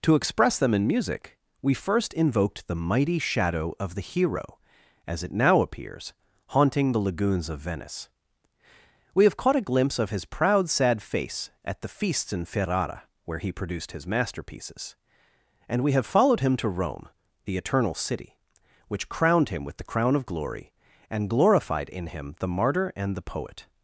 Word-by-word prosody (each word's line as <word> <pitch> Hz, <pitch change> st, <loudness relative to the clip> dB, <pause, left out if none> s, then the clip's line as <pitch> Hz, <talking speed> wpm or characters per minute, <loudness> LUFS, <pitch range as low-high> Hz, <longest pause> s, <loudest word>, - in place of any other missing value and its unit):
To 160 Hz, -, +7 dB
express 240 Hz, +10 st, +3 dB
them 130 Hz, -5 st, +3 dB
in 100 Hz, 0 st, +3 dB
music, -, -, -2 dB, 0.2 s
we 135 Hz, 0 st, +3 dB
first 210 Hz, -, 0 dB
invoked 120 Hz, -12 st, +1 dB
the 85 Hz, -1 st, -4 dB
mighty 140 Hz, -, +2 dB
shadow 85 Hz, -, 0 dB
of 95 Hz, -3 st, -5 dB
the 100 Hz, -, -5 dB
hero, 180 Hz, -, -2 dB, 0.5 s
as 85 Hz, 0 st, -5 dB
it 90 Hz, -, -7 dB
now -, -, +6 dB
appears, -, -, -8 dB, 0.3 s
haunting 140 Hz, -1 st, +4 dB
the 110 Hz, -4 st, +1 dB
lagoons 95 Hz, -3 st, -1 dB
of 80 Hz, -3 st, -7 dB
Venice; 80 Hz, -1 st, -8 dB, 1.0 s
we 195 Hz, +3 st, +7 dB
have 210 Hz, -, +5 dB
caught 265 Hz, +2 st, +3 dB
a 260 Hz, -8 st, 0 dB
glimpse 130 Hz, +1 st, +2 dB
of 110 Hz, -4 st, 0 dB
his 100 Hz, -6 st, -4 dB
proud, 190 Hz, -, +2 dB
sad 120 Hz, -6 st, +3 dB
face -, -, -4 dB
at -, -, -7 dB
the -, -, -6 dB
feasts -, -, -2 dB
in 85 Hz, -, -3 dB
Ferrara, 95 Hz, -3 st, -2 dB, 0.2 s
where 80 Hz, -1 st, -5 dB
he 95 Hz, +2 st, -4 dB
produced 90 Hz, -2 st, -7 dB
his -, -, -11 dB
masterpieces; -, -, -5 dB, 0.7 s
and 120 Hz, +2 st, 0 dB
we 145 Hz, -, +3 dB
have 135 Hz, +5 st, +1 dB
followed 245 Hz, +4 st, +6 dB
him 130 Hz, -1 st, +2 dB
to 100 Hz, -7 st, -2 dB
Rome, 85 Hz, -8 st, -5 dB, 0.4 s
the 95 Hz, -, -3 dB
Eternal 115 Hz, 0 st, +1 dB
City, -, -, -5 dB, 0.5 s
which -, -, -5 dB
crowned 165 Hz, -5 st, +4 dB
him 85 Hz, -7 st, -5 dB
with 70 Hz, -, -10 dB
the -, -, -13 dB
crown 120 Hz, +4 st, +3 dB
of 140 Hz, -3 st, -1 dB
glory 85 Hz, -8 st, -7 dB, 0.4 s
and 105 Hz, -2 st, -2 dB
glorified 115 Hz, -, +4 dB
in 90 Hz, -2 st, -8 dB
him 75 Hz, -4 st, -10 dB
the 95 Hz, -, -2 dB
martyr 130 Hz, -, 0 dB
and 100 Hz, 0 st, -3 dB
the 90 Hz, -, -10 dB
poet. -, -, -9 dB
105 Hz, 175 wpm, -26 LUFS, 90-145 Hz, 1.0 s, To